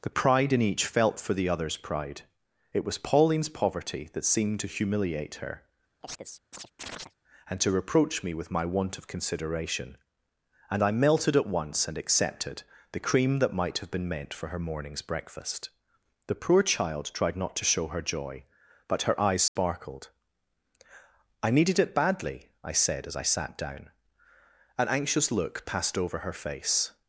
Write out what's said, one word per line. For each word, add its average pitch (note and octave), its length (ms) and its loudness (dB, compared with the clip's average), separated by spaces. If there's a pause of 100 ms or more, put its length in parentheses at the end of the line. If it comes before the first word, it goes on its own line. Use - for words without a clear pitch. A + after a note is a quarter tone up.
"The - 80 -2
pride C3+ 420 4
in B2 100 4
each G#2 260 2
felt A2+ 320 4
for - 140 -2
the F#2 140 2
other's E2 300 0
pride. D2 460 -4 (500)
It G2 100 0
was - 140 -4
Pauline's D#3 520 4
poverty E2 640 -4
that - 120 -4
seemed G#2+ 360 2
to G2+ 60 -4
humiliate G2 680 -2
her, - 280 -10 (1800)
and F#2+ 140 -4
to G#2+ 80 4
reproach D3 520 2
me F2 120 -4
with E2 160 -6
my E2+ 160 0
want F#2+ 320 0
of - 80 -18
consideration, D#2+ 920 -4 (760)
and G2+ 120 2
I G2+ 80 6
melted C#3+ 460 4
at C3+ 100 6
once E2 420 -2
and D#2 80 -8
accepted - 680 -2 (300)
the - 80 -6
cream C3+ 380 2
that C3 160 2
might F2+ 240 -2
have F#2 120 -8
been F2+ 180 -2
meant D2+ 260 -6
for - 140 -8
her F2 100 -6
morning's D2+ 440 -6
breakfast. - 680 -8 (560)
The G#2 80 -2
poor F#3 280 4
child D#2+ 520 -2
tried E2+ 220 0
not F#2 200 -4
to - 80 -4
show E2 240 0
her E2+ 140 -4
joy, C#2 420 -6 (420)
but - 160 0
her - 160 2
eyes G2 240 4
sparkled. E2+ 680 -2 (1300)
"'I A2 100 2
needed E3+ 260 6
it - 160 2
badly,' C#3+ 560 0 (120)
I D#2+ 100 -8
said C#2+ 340 0
as - 100 -8
I C#2+ 60 -4
sat - 340 -2
down. D2 340 -8 (880)
(An B2 100 2
anxious C#3 440 0
look F#2 320 -2
passed - 320 -2
over F2+ 220 -2
her F2 160 -6
face.) - 580 -4 (160)